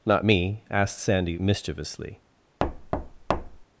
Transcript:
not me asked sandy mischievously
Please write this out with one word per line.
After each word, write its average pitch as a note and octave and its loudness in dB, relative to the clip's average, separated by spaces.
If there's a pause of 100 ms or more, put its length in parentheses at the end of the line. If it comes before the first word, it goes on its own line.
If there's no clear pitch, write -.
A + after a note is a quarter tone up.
not G2+ 4
me G2+ 4
asked G2+ 0
sandy F#2 0
mischievously E2+ -4 (1600)